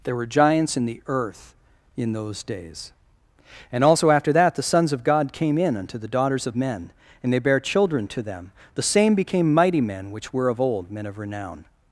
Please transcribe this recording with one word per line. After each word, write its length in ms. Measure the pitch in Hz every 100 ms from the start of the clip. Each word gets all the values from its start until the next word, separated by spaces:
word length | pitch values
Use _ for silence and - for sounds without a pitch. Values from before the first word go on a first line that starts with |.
"There 120 | -
were 100 | 123
giants 520 | 117 143 151 160 156 139
in 80 |
the 160 | 117 113 -
earth 460 | 131 113 - - _ _ _ _
in 180 | - 113
those 300 | 110 107 104
days; 500 | - 98 82 78 - _ _ _ _ _ _ - -
and 120 | 123
also 260 | 143 160 160
after 240 | 147 151
that 220 | 151 175
the 80 | -
sons 300 | - 170 165
of 100 | 139
God 300 | 131 151 139
came 240 | - 160 151
in 200 | 180 107
unto 200 | 92 117
the 100 | 107
daughters 400 | 127 135 131 127
of 100 | 117
men, 360 | 135 104 85 _ _ _
and 120 | 123
they 60 | 127
bare 200 | 131 135
children 480 | - 190 196 147 101
to 140 | -
them, 300 | 104 90 92 _ - -
the 60 |
same 340 | - 208 214 202
became 380 | 185 185 165
mighty 280 | 151 180 170
men 300 | 113 95 98
which 200 | 107 -
were 160 | 131 127
of 120 | 117
old, 320 | 131 107 90
men 160 | 104 104
of 120 | 101
renown. 480 | 104 104 95 78 78 _ _